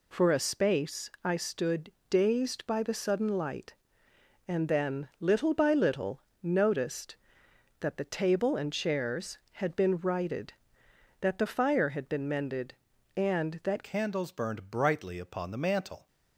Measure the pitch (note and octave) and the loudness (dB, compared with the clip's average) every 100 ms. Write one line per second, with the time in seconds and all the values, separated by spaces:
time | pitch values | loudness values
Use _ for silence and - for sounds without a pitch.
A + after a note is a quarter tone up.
0 | _ - F3 C#3+ - - G3+ D#3+ D3+ - | _ 2 4 4 0 0 2 2 0 -8
1 | - - F3+ E3+ - - E3 E3 D#3 _ | -14 -8 -4 -4 -4 -2 -2 -2 -4 _
2 | _ F#3 G3+ A#3+ B3+ - - A3 A3 A3 | _ 4 4 2 -2 -4 -4 -2 -2 -4
3 | - G3 G#3+ G3 D3+ - - _ _ _ | -2 0 0 0 -2 -6 -12 _ _ _
4 | _ _ _ _ - E3+ D#3 D3+ C#3+ C#3 | _ _ _ _ -4 -2 2 2 2 -4
5 | C#3+ _ E3 G#3+ D#4+ D4+ D4+ D4+ E3+ C#3 | -8 _ 2 2 4 4 4 4 2 0
6 | F#2+ B2+ _ _ E3+ F3+ G#3+ E3 A#2+ - | -6 -8 _ _ 0 4 4 2 -2 -6
7 | - - _ _ _ _ _ _ D#3 - | -14 -20 _ _ _ _ _ _ -6 -4
8 | - - F#3+ F#3 B3 A#3+ D3 - E3+ D3 | -8 0 2 4 2 0 -2 -2 0 0
9 | A#2+ C3 - - _ - F#3 - F#3+ F3+ | -2 -4 -8 -14 _ -6 -4 2 2 2
10 | F3+ F3+ F3+ B2+ - _ _ _ _ _ | 0 0 -2 -4 -8 _ _ _ _ _
11 | _ _ F#3+ F#3+ G#3+ - C4 D4 D3 C#3+ | _ _ -2 0 -2 2 2 4 2 -2
12 | C3 D3 C#3 D3 C#3 C3 B2 - _ _ | -4 -4 0 -2 -2 -4 -6 -12 _ _
13 | _ - G3 F3+ D#3+ E3 - G#3 - G3+ | _ -2 0 0 -2 -2 -4 -4 -4 -4
14 | G#3+ F#3+ F3 - A2+ G2+ G2 A2+ C#3+ D#3 | -2 -2 -6 -4 -4 -4 -6 2 2 2
15 | F#2 F2+ F2 - F2 A2+ E3+ G3 F#3 - | -4 -8 -8 -6 -6 -4 -2 -2 -4 -16
16 | _ _ _ | _ _ _